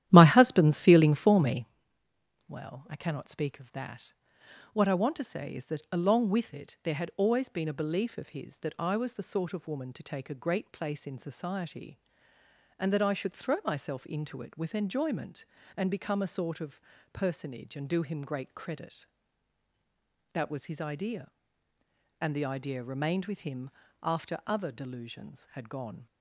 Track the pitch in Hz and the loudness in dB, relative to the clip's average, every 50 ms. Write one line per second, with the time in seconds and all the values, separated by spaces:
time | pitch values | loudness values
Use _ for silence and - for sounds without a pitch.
0 | _ _ - 175 165 151 - 240 254 - - - 156 151 147 - - 185 175 165 | _ _ 12 12 12 12 12 8 8 8 8 6 6 6 6 6 10 10 10 12
1 | 156 151 147 - - 208 208 196 147 120 - 127 117 _ _ _ _ _ _ _ | 10 8 4 4 4 4 6 6 4 2 0 -4 -6 _ _ _ _ _ _ _
2 | _ _ _ _ _ _ _ _ _ - 147 127 - - - 131 151 - 156 - | _ _ _ _ _ _ _ _ _ -14 -14 -12 -12 -14 -14 -16 -14 -14 -16 -6
3 | - 175 151 139 - - - - 156 139 - - 131 - - 135 131 - - - | -4 -4 -4 -4 -10 -14 -6 -4 -4 -4 -4 -10 -20 -14 -12 -10 -10 -10 -12 -16
4 | - - _ _ _ _ _ _ - - - - - - _ 214 202 196 190 175 | -20 -20 _ _ _ _ _ _ -20 -20 -20 -20 -20 -6 _ 2 4 4 4 2
5 | 208 269 330 - 262 - - - 147 - - 131 - _ 160 143 - _ - 175 | 2 0 0 -4 -10 -8 -8 -10 -10 -8 -10 -10 -8 _ -8 -8 -6 _ -4 0
6 | 175 190 220 240 240 196 190 240 226 - - 139 - - - _ _ 170 151 139 | 2 4 4 4 2 2 0 0 -2 -4 -12 -16 -16 -16 -18 _ _ -6 -4 -4
7 | 170 175 _ - 196 220 233 254 262 - _ 175 160 156 143 139 156 151 160 185 | -6 -6 _ -2 0 0 0 0 -2 -4 _ -6 -4 -4 -4 -4 -4 -2 -2 -2
8 | 233 233 - - - - - 139 - - - _ - 151 - - 170 175 196 220 | -4 -4 -6 -12 -14 -10 -12 -14 -14 -14 -16 _ -8 -8 -6 -4 -4 -2 -2 -2
9 | 247 240 - - 185 - - 202 180 170 - 170 - 160 151 135 131 127 127 - | -4 -6 -6 -10 -12 -4 -4 -4 -4 -2 -6 -8 -8 -8 -8 -8 -8 -12 -12 -14
10 | - - 156 139 131 - 147 127 - 170 175 214 - _ - - 170 151 147 - | -10 -8 -8 -8 -6 -8 -12 -6 -2 -2 -2 -2 -4 _ -10 -8 -6 -6 -6 -8
11 | - 139 135 123 - 151 131 - - 175 196 196 175 156 - 110 - - - _ | -10 -12 -12 -12 -12 -14 -12 -10 -8 -6 -6 -6 -6 -8 -10 -14 -14 -16 -18 _
12 | _ _ _ _ _ _ _ _ _ _ _ _ _ _ _ - 185 196 196 202 | _ _ _ _ _ _ _ _ _ _ _ _ _ _ _ -4 -2 0 0 2
13 | 208 202 202 - - 185 - - - - 285 403 427 277 156 139 - - 139 127 | 2 0 0 -2 -4 -8 -8 -6 -2 -2 -2 -2 0 -4 -4 -4 -4 -6 -8 -8
14 | - - 156 151 151 - - 135 127 - - - 165 160 - 214 208 190 - 262 | -8 -8 -6 -6 -6 -6 -8 -12 -12 -12 -8 -8 -6 -4 -4 -4 -4 -2 -2 -2
15 | 311 320 247 143 - - - - - _ _ - - - - - 190 190 190 190 | -2 -2 -4 -6 -8 -10 -14 -18 -20 _ _ -20 -20 -16 -6 -4 -2 -2 -2 -4
16 | - - 202 202 196 175 - - 175 165 160 - 165 143 - - _ - - - | -4 -4 -2 -2 -2 -4 -4 -4 -4 -4 -6 -8 -10 -12 -12 -20 _ -20 -20 -20
17 | - _ _ - 196 185 160 - - 147 127 110 - - - 147 143 135 170 170 | -20 _ _ -2 -2 -2 -2 -4 -10 -12 -12 -12 -14 -14 -10 -10 -6 -2 -2 -2
18 | 165 131 165 147 139 - 151 135 135 _ _ - - - 160 - - - - - | -2 -4 -6 -8 -6 -6 -8 -8 -8 _ _ -14 -10 -10 -10 -10 -12 -18 -18 -20
19 | - _ _ _ _ _ _ _ _ _ _ _ _ _ _ _ _ _ _ _ | -20 _ _ _ _ _ _ _ _ _ _ _ _ _ _ _ _ _ _ _
20 | _ _ _ _ _ _ _ 165 147 - 151 139 - - 160 - 165 151 147 147 | _ _ _ _ _ _ _ -4 -4 -4 -6 -10 -8 -10 -10 -8 -8 -8 -8 -8
21 | 196 226 240 175 156 - _ _ _ _ _ _ _ _ _ _ _ _ _ _ | -8 -8 -8 -10 -12 -16 _ _ _ _ _ _ _ _ _ _ _ _ _ _
22 | _ _ _ _ 165 156 143 147 147 131 135 135 127 143 131 127 120 123 135 135 | _ _ _ _ -6 -4 -4 -4 -4 -4 -6 -6 -6 -8 -8 -8 -8 -8 -6 -4
23 | 147 156 175 190 185 214 202 - - 151 131 127 127 135 _ - - _ _ _ | -2 -2 -2 -2 -4 -6 -10 -8 -8 -10 -8 -8 -12 -14 _ -20 -20 _ _ _
24 | - 165 165 160 - - 170 - _ - 214 214 196 151 120 - 135 127 127 123 | -4 -4 -4 -4 -4 -8 -10 -10 _ -6 -6 -4 -6 -8 -10 -10 -12 -10 -10 -12
25 | 117 117 - - - 143 139 - - _ - 135 117 110 - 135 127 110 98 - | -12 -12 -14 -14 -16 -16 -18 -20 -20 _ -16 -14 -14 -10 -10 -10 -10 -10 -12 -14
26 | 123 _ _ _ | -18 _ _ _